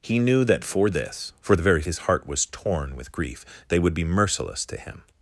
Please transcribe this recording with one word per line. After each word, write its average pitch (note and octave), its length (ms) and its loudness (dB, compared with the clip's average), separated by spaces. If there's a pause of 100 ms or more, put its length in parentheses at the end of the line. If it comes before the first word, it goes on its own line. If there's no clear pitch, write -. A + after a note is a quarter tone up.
He A#2 140 -2
knew B2+ 280 4
that G#2+ 180 2
for G2 260 0
this, - 420 -6 (100)
for - 140 4
the E2 80 -2
very E2+ 200 4
his D#2+ 160 -4
heart - 280 0
was C#2+ 180 -4
torn D2 500 -4
with B1 160 -14
grief, C2+ 340 -8 (240)
they F2 100 4
would E2+ 160 2
be E2 100 -2
merciless F#2+ 640 0
to - 100 -10
him. - 260 -14 (180)